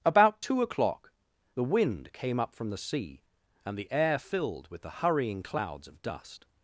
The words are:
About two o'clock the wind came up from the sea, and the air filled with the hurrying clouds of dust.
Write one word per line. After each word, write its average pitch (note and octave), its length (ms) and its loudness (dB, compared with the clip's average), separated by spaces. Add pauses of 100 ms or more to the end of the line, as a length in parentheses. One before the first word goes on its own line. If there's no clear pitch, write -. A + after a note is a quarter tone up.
About G#3 380 8
two B3+ 240 -2
o'clock - 480 -2 (440)
the B2+ 80 -2
wind B2+ 500 0
came B2 260 -4
up A#2+ 140 -4
from A2+ 160 -6
the G2+ 80 -4
sea, F2 460 -8 (420)
and G2+ 140 -6
the G2+ 120 -8
air D3+ 280 2
filled B2 520 -6
with E2+ 140 -12
the E2 80 -12
hurrying C3 500 0
clouds E2 460 -8
of C#2+ 160 -20
dust. - 440 -12 (160)